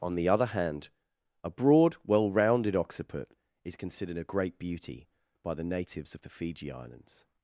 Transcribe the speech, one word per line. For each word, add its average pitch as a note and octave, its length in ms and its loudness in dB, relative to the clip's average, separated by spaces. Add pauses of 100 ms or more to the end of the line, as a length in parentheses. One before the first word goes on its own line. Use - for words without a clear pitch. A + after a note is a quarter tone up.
On F2+ 140 -4
the E2+ 120 0
other G#2+ 200 4
hand, F2 420 -4 (540)
"a E2+ 80 -6
broad, D3+ 520 6
well G#2+ 280 4
rounded G#2+ 440 4
occiput - 600 -4 (280)
is F2+ 120 -10
considered F2 420 -8
a E2+ 60 -6
great F#2+ 340 -2
beauty" E2 500 -8 (360)
by E2+ 100 -4
the D#2 100 -6
natives F2 520 -6
of - 80 -14
the - 80 -18
Fiji D#2 420 -8
Islands. B1 540 -18 (180)